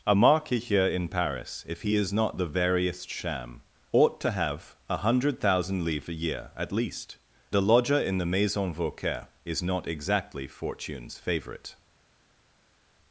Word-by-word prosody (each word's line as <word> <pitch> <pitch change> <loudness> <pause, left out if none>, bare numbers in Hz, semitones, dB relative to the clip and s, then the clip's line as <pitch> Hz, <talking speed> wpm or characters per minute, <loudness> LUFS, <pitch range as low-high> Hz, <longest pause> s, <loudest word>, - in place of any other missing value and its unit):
"A 105 - +6
marquis 135 +5 +6
here 100 -5 +3
in 90 -2 -1
Paris, 85 -8 -3
if 85 +1 -7
he 105 0 +2
is 100 -2 +1
not 110 0 0
the 90 - 0
veriest 90 +2 0
sham, - - -6 0.3
ought - - +5
to - - +1
have - - -3
a - - -1
hundred 125 +5 +2
thousand 95 -2 +2
livres 75 -3 -2
a 85 - -5
year 80 -1 -4
at - - -5
least; - - -3 0.4
a 100 - +5
lodger 120 +8 +5
in 95 - 0
the 90 -2 -1
Maison 100 +1 +1
Vauquer 80 0 -3 0.2
is 85 -1 -2
not 90 0 -2
exactly 75 -3 -2
Fortune's 65 -2 -8
favorite." - - -5
90 Hz, 155 wpm, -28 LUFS, 85-105 Hz, 0.4 s, A